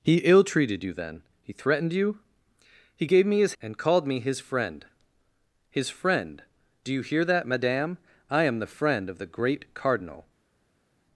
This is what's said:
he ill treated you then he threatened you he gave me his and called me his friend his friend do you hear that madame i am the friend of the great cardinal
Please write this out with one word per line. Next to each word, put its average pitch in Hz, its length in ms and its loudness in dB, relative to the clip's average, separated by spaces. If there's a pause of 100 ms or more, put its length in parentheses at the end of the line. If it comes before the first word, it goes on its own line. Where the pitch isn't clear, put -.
he 160 140 4
ill 180 260 6
treated 117 400 -2
you 92 100 -6
then 80 280 -10 (220)
he - 100 -14
threatened 156 400 0
you 202 280 0 (760)
he 165 100 -2
gave 185 240 4
me 208 140 2
his 196 200 2
and 110 160 -10
called 160 300 2
me 131 120 -2
his 127 220 -4
friend 95 460 -4 (840)
his 135 220 -4
friend 107 500 -4 (420)
do 127 80 -8
you 131 120 -2
hear 156 220 -2
that 175 220 0
madame 127 520 -2 (320)
i 156 140 2
am 117 160 0
the 101 120 -6
friend 113 380 -2
of 90 80 -14
the 98 80 -8
great - 480 -4
cardinal 90 500 -2 (920)